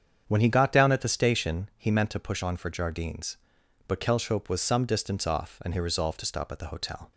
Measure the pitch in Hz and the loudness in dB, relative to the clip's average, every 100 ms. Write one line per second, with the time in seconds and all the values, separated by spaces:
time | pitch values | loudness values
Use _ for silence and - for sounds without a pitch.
0 | _ _ _ 104 117 123 135 139 135 135 | _ _ _ 4 4 4 4 6 6 4
1 | 127 - 120 117 82 82 104 _ 113 107 | 0 2 2 2 -2 -4 -6 _ 0 2
2 | 107 101 - 101 92 87 87 - 85 82 | 2 -2 -4 -4 -2 -4 -6 -4 -4 -4
3 | 82 78 - - _ _ _ _ - 95 | -6 -8 -10 -12 _ _ _ _ -6 -2
4 | - 120 - 104 - 92 - 123 123 110 | 0 0 0 -2 -2 -4 0 0 2 -2
5 | - 98 85 78 76 - 92 87 85 87 | -2 -4 0 -2 -4 -10 -4 -2 -2 0
6 | 80 - - - 73 - 76 - - - | -2 -2 -8 -6 -8 -8 -10 -8 -8 -10
7 | - | -12